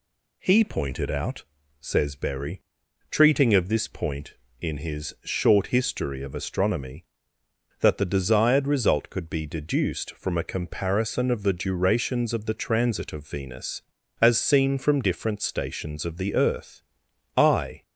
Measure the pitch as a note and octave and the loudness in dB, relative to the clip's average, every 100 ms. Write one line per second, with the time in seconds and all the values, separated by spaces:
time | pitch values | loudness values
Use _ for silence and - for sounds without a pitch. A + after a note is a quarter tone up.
0 | _ _ _ _ - G#3 G#3+ - C#2 C#2 | _ _ _ _ 4 4 4 0 -2 -2
1 | C#2+ C#2+ F2 - - _ _ _ - F2 | -2 -2 -2 -6 -14 _ _ _ -2 0
2 | D2 C#2+ D2 C2+ C#2+ F#2+ _ _ _ _ | 0 -2 -6 -4 -6 -8 _ _ _ _
3 | _ - D3+ D3 B2 G2+ F#2 A2 - - | _ 4 4 6 4 4 2 -2 -2 -6
4 | D#2+ C#2 D2 _ _ _ E2 D2 D#2 D2+ | -4 -4 -8 _ _ _ -4 -4 -4 -6
5 | D2 - - - A#2+ G#2 - B2 - - | -8 -12 -8 0 4 4 4 -2 -2 -6
6 | D2 C2+ C2+ D2 - - G#2 E2+ C2 C#2+ | -6 -4 -6 -8 -6 -2 0 0 -6 -12
7 | _ _ _ _ _ _ _ _ A2 - | _ _ _ _ _ _ _ _ 2 2
8 | F#2 F#2+ F#2 G#2+ A#2 C3+ C#3 C#3+ G#2 D2+ | 0 0 2 2 4 2 0 0 2 2
9 | - F#2+ E2 D#2+ D2+ D#2+ D2+ C#3+ A#2+ C#2+ | -2 -8 -4 -4 -4 -6 -2 -2 0 -4
10 | - - F#2+ E2+ - F#2+ F2 - F#2+ G2+ | -10 -6 -2 -2 -2 -4 -4 -4 0 0
11 | A2+ - B2+ A2+ G2+ F2+ G2 F2+ F#2 A#2 | 0 -2 0 0 0 0 -2 2 2 2
12 | - B2 A#2+ A2+ A2 - - A2+ B2 G#2 | 0 -2 -2 -2 -4 -6 0 2 2 0
13 | - D#2 - C#2+ C2+ B1+ - - _ _ | -6 -8 -6 -6 -6 -10 -10 -12 _ _
14 | _ _ A#2+ A#2 - C#3 C3+ C3+ - C#3+ | _ _ 4 4 2 2 2 0 2 2
15 | G2+ - A2 G#2 - - C#2 - E2 D2+ | 2 0 -4 -4 -4 -4 -4 -6 -8 -6
16 | E2+ E2+ F#2+ B2+ C3+ C2 - - _ _ | -6 -4 -2 2 0 0 -10 -20 _ _
17 | _ _ _ - D#3 G#2+ C2+ - _ | _ _ _ 2 4 2 -2 -10 _